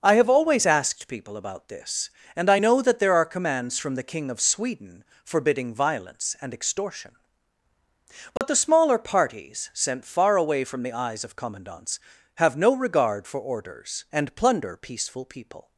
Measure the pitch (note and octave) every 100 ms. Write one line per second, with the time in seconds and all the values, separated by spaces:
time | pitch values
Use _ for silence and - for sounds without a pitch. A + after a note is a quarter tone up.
0 | G3 G#3+ A#3 C4+ D#4+ C4+ F3+ D3+ C3+ -
1 | - A#2 G#2+ G#2 G2 F#2+ _ G2 - -
2 | - _ - - F#3 G3 G#3+ B3+ B3+ A#3
3 | G3 F3 D#3+ F3+ F3 C3+ B2 - D3 C3
4 | B2 D#3+ C#3 A#2 - - A#3+ A3+ G2 F2
5 | _ _ - E3 C#3+ C3 B2 A2 C#3+ C3+
6 | F2+ - - - C3+ - - - G3+ -
7 | - _ _ _ _ _ _ _ _ _
8 | _ - - - - D4 - D#4+ D#4+ A3+
9 | - G3 C#3+ A2 C#2 - - - - B2+
10 | - - G3 G3 D#3 C#3+ C3 B2+ B2 A#2
11 | B2 A2 A#2 - B2 G2+ F#2+ E2+ - -
12 | _ - _ - E3 C#3 G#3 C4 B3+ E3
13 | A#2 G2+ - C#3 A#2 A#2 F#2 B1+ - -
14 | - D3+ D3 - A#3+ G#3+ F#2+ - - A#2+
15 | - B2+ B2+ C3 A2+ - _